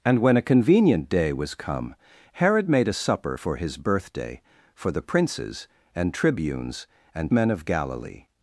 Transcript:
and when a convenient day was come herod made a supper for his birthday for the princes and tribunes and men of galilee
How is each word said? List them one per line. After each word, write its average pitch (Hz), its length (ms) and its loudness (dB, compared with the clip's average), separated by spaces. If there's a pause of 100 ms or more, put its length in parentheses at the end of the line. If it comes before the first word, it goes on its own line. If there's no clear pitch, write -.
and 123 160 2
when 123 180 4
a 120 40 4
convenient 127 680 4
day 82 220 2
was 71 240 -6
come 64 400 -8 (380)
herod 202 340 0
made 131 200 4
a 101 60 -2
supper 71 440 -4
for 73 220 -4
his 71 200 -6
birthday 69 640 -4 (340)
for - 160 -4
the 78 120 -4
princes - 640 -2 (280)
and 87 180 -2
tribunes 73 760 -4 (260)
and 80 200 -4
men 113 180 2
of 87 140 -4
galilee 64 600 -6 (180)